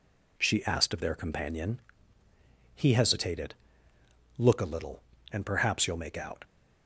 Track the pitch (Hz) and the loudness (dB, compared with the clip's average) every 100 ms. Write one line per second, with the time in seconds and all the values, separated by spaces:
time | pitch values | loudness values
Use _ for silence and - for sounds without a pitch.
0 | _ _ _ _ - 107 - 85 - 80 | _ _ _ _ 2 2 0 0 0 0
1 | 82 78 90 80 76 80 90 120 - _ | -4 -4 -4 -4 -4 -4 -4 -4 -10 _
2 | _ _ _ _ _ _ - - 143 117 | _ _ _ _ _ _ -20 0 4 4
3 | 113 87 95 80 71 - - _ _ _ | 4 2 -2 -4 -8 -12 -20 _ _ _
4 | _ _ _ - 120 - 92 82 73 - | _ _ _ 4 4 4 0 -6 -8 -14
5 | _ - - 107 98 98 117 98 - 85 | _ -20 -8 -6 -2 0 0 0 -2 -2
6 | 78 85 76 - - _ _ _ | -6 -8 -10 -12 -18 _ _ _